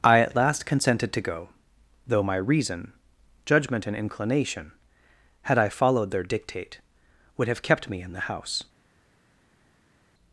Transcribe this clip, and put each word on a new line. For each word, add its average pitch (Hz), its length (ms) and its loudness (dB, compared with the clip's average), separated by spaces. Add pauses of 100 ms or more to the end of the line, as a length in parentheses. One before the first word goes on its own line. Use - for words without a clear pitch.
I 117 160 10
at - 160 2
last 135 300 2
consented 123 480 0
to 113 80 -4
go, 87 280 -8 (580)
though 107 160 2
my 98 120 -2
reason, 95 580 -2 (520)
judgment, 131 400 2
and 104 120 -4
inclination, 107 760 -4 (720)
had 127 160 2
I 104 100 2
followed 123 420 2
their 95 120 -2
dictate, - 560 -8 (580)
would 120 120 0
have 120 140 -4
kept - 260 0
me 95 120 -8
in 90 120 -12
the - 80 -10
house. - 420 -8 (1700)